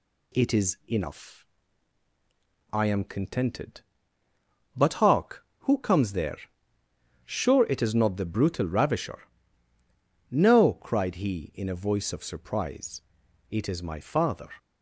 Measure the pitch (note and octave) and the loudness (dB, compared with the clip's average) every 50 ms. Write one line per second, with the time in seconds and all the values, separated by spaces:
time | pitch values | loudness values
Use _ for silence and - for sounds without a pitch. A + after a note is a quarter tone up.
0 | _ _ _ _ _ _ - B2+ B2 - - G#2+ G2+ F#2+ - _ _ - A#2 G#2 | _ _ _ _ _ _ 0 0 0 2 2 0 0 0 -4 _ _ -4 -2 -2
1 | F2 D2 - - - - - - _ _ _ _ _ _ _ _ _ _ _ _ | -2 -4 -8 -14 -20 -20 -20 -20 _ _ _ _ _ _ _ _ _ _ _ _
2 | _ _ _ _ _ _ _ _ _ _ _ _ _ _ - G#2+ G#2+ G#2 G#2 G2+ | _ _ _ _ _ _ _ _ _ _ _ _ _ _ -2 0 0 2 2 0
3 | G2 _ - G2+ G2 - - B2+ B2+ B2 - - - - _ - _ _ _ _ | -2 _ -6 -8 -6 -4 -2 -2 -2 -2 -4 -8 -14 -14 _ -20 _ _ _ _
4 | _ _ _ _ _ _ _ _ _ _ _ _ _ _ _ B2 C3+ D#3+ - - | _ _ _ _ _ _ _ _ _ _ _ _ _ _ _ 0 0 0 2 4
5 | A3 G3 C#3+ F2+ - _ - - _ _ _ _ - - C#4+ C4+ - - G3+ D#3+ | 4 4 4 4 0 _ -20 -20 _ _ _ _ 0 0 0 0 2 2 2 2
6 | B2 G2+ F#2+ F#2 D#2 C#2+ - - - _ _ _ _ _ _ _ _ _ _ _ | 2 0 0 -2 -4 -4 -6 -10 -16 _ _ _ _ _ _ _ _ _ _ _
7 | _ _ _ _ _ - - - - B3 C4+ C#4 - - C#3 - B2 A2 G#2+ A#2 | _ _ _ _ _ -12 -8 -2 2 4 6 6 4 2 2 0 0 0 2 2
8 | A2+ G#2 F#2 F#2+ F#2 E2+ F2+ G#2+ C#3 E3+ - - G#2 E2 E2+ G#2 C3 D3 - - | 2 2 0 -2 -6 -4 0 2 2 2 2 0 -2 0 2 0 2 2 0 -4
9 | - - - - - _ _ _ _ _ _ _ _ _ _ _ _ _ _ _ | -6 -10 -14 -16 -18 _ _ _ _ _ _ _ _ _ _ _ _ _ _ _
10 | _ _ _ _ _ _ B2+ C#3 F3+ A3 A#3+ A#3+ G3 B2 F#2 - - - A#2+ G#2+ | _ _ _ _ _ _ 0 4 6 6 8 8 6 4 2 -2 -6 -2 0 0
11 | F#2+ F#2 F2 E2+ G2+ G2+ F#2+ E2 D#2 - _ - G2 F#2 F#2 F2+ F#2+ G#2 G#2 G#2 | 0 -2 -4 -4 -4 -4 -4 -4 -8 -12 _ -8 -6 -6 -4 -4 -2 -2 -2 -2
12 | - - - E2+ - - F2+ D#2+ _ - - G#2+ F2+ D2 - - - - - - | -2 -6 -8 -8 -10 -12 -12 -12 _ -6 -4 -4 -4 -6 -8 -12 -14 -16 -16 -18
13 | _ _ _ _ _ _ _ _ _ _ G#2+ A2 G2+ - F#2 E2+ F2 E2 D#2 D2+ | _ _ _ _ _ _ _ _ _ _ -6 -4 -4 -4 -6 -6 -6 -8 -8 -10
14 | - - - D#3 E3+ D3+ G2 - - - - - _ _ _ _ | -12 -4 -2 -2 0 0 -4 -6 -12 -18 -18 -20 _ _ _ _